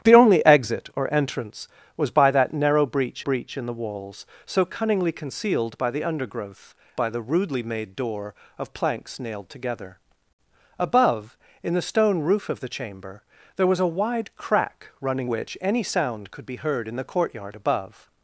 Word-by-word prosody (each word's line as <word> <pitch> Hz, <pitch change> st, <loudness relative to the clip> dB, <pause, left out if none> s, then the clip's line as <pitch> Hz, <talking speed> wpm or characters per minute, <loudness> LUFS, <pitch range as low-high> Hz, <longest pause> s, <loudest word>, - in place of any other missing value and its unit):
The 230 Hz, +1 st, +11 dB
only 230 Hz, -6 st, +10 dB
exit 130 Hz, -7 st, +6 dB
or 135 Hz, +1 st, -2 dB
entrance 135 Hz, -7 st, -2 dB, 0.3 s
was -, -, -1 dB
by 135 Hz, -1 st, +6 dB
that 135 Hz, 0 st, +3 dB
narrow 145 Hz, -1 st, +3 dB
breach 130 Hz, 0 st, -3 dB
breach 135 Hz, -1 st, -3 dB
in 130 Hz, -4 st, -6 dB
the 120 Hz, -, -4 dB
walls 105 Hz, -4 st, -8 dB, 0.2 s
so 190 Hz, -1 st, +2 dB
cunningly 195 Hz, -3 st, 0 dB
concealed 140 Hz, -, -3 dB
by 125 Hz, -1 st, 0 dB
the 145 Hz, +3 st, -3 dB
undergrowth 130 Hz, -, -6 dB, 0.2 s
by 120 Hz, -2 st, 0 dB
the 120 Hz, +1 st, -5 dB
rudely 140 Hz, -, -1 dB
made 110 Hz, -4 st, -6 dB
door 105 Hz, -5 st, -5 dB, 0.2 s
of -, -, -8 dB
planks -, -, -3 dB
nailed 110 Hz, -5 st, -8 dB
together. 120 Hz, -, -8 dB, 0.8 s
Above, 175 Hz, -, +2 dB, 0.3 s
in 170 Hz, -, -2 dB
the 180 Hz, -, +1 dB
stone 210 Hz, -4 st, +2 dB
roof 195 Hz, +7 st, +1 dB
of -, -, -3 dB
the 130 Hz, -3 st, -8 dB
chamber, 100 Hz, -5 st, -9 dB, 0.3 s
there 185 Hz, -1 st, +3 dB
was 185 Hz, 0 st, +3 dB
a 185 Hz, -, +3 dB
wide 215 Hz, +6 st, -2 dB
crack -, -, -1 dB
running 130 Hz, -2 st, -2 dB
which 115 Hz, -2 st, -4 dB
any 210 Hz, +5 st, +1 dB
sound 120 Hz, -, -2 dB
could -, -, -15 dB
be 125 Hz, -1 st, -8 dB
heard 140 Hz, -7 st, -3 dB
in 110 Hz, -, -8 dB
the 130 Hz, +1 st, -4 dB
courtyard 110 Hz, -, -3 dB
above. 100 Hz, -1 st, -3 dB
130 Hz, 175 wpm, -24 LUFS, 115-175 Hz, 0.8 s, The